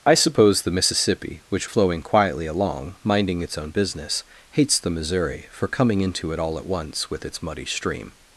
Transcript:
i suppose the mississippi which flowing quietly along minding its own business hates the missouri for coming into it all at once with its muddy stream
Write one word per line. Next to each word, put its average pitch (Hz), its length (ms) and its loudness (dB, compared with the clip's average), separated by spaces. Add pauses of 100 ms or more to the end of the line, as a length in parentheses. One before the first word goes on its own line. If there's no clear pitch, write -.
i 151 120 8
suppose 110 480 6
the 85 80 0
mississippi - 760 -2
which 95 200 -4
flowing 87 380 2
quietly 82 440 2
along 80 560 -2
minding 101 380 2
its 82 180 -6
own 76 120 -8
business 80 520 -4 (280)
hates - 280 2
the - 120 -2
missouri 80 600 -2
for - 160 -4
coming 107 340 2
into 92 300 -2
it 80 80 -4
all 80 180 -2
at - 100 -8
once 85 440 -6
with - 140 -8
its - 180 -10
muddy 76 220 -8
stream - 480 -6 (240)